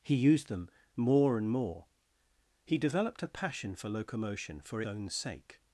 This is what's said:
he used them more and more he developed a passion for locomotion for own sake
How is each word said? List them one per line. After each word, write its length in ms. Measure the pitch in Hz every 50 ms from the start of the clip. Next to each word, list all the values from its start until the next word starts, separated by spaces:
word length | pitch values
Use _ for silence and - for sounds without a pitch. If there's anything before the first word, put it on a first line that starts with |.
| _
he 120 | - 143
used 320 | 127 123 143 160 147 - -
them 200 | 107 90 87 - _ _ _ _ _
more 420 | - 120 123 135 143 143 139 120
and 120 | 110 107 107
more 360 | 117 131 123 92 82 85 - _ _ _ _ _ _ _ _ _ _ _ _ _ _ _ _
he 120 | - 165
developed 460 | 151 156 147 151 185 214 226 - - 170
a 40 |
passion 480 | 165 - - 190 165 - - - 101 95
for 140 | - - 107
locomotion 720 | 104 110 110 - - 113 110 104 104 101 - - 78 73
for 200 | 71 - - 110 113
own 240 | 107 101 107 101 95
sake 520 | - - - 135 87 67 _ - - _ _ _